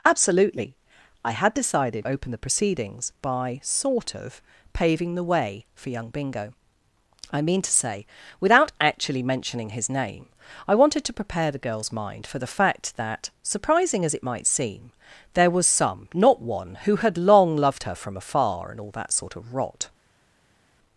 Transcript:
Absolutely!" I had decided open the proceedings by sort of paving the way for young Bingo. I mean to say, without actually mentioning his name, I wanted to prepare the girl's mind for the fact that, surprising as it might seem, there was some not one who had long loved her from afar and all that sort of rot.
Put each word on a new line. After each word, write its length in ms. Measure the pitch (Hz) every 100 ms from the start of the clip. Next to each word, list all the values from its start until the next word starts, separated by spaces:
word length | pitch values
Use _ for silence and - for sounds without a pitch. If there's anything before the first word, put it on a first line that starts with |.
Absolutely!" 680 | 160 - - 180 196 - 110 - _ - _ _
I 40 | 117
had 240 | 117 196
decided 540 | 277 240 156 131 110 113
open 240 | 135 127
the 80 | 117
proceedings 760 | 127 - 208 170 101 110 - _
by 360 | 139 127 127 127
sort 520 | - - 269 240 -
of 280 | 98 110 - _ _ _
paving 400 | - 170 160 175
the 100 | 175
way 400 | 175 175 110 101 -
for 160 | - 139
young 220 | 120 113
Bingo. 420 | 143 139 113 104 - _ _ _ _ _ _ -
I 80 | 147
mean 220 | 156 190
to 80 | -
say, 340 | - 123 101 - - - -
without 320 | 190 240 202 _
actually 400 | 151 - - 131
mentioning 480 | 127 131 - 120 107
his 180 | 117 110
name, 400 | 135 113 101 - _ - - -
I 80 |
wanted 320 | 208 294 294 -
to 80 |
prepare 360 | - 202 175 160
the 80 | 139
girl's 320 | 123 110 107
mind 360 | 113 101 107 -
for 120 | 139
the 80 | 123
fact 520 | - 190 - - -
that, 320 | 110 110 - _
surprising 600 | - 208 - 330 370 214
as 80 | 165
it 100 | 156
might 240 | 127 117 -
seem, 460 | - 123 98 - _ - - -
there 180 | - 175
was 160 | 180 170
some 420 | - 135 95 101
not 300 | 170 233 -
one 320 | 117 95 90 98
who 120 | - 208
had 200 | 226 170
long 400 | 180 208 180 156
loved 280 | 139 -
her 100 | -
from 200 | 90 104
afar 560 | 95 - 151 117 90 87
and 80 | 110
all 120 | 104
that 240 | 113 -
sort 220 | - 92 87
of 180 | 117
rot. 340 | 131 120 - - _ _ _ _ _ _ _ _ _ _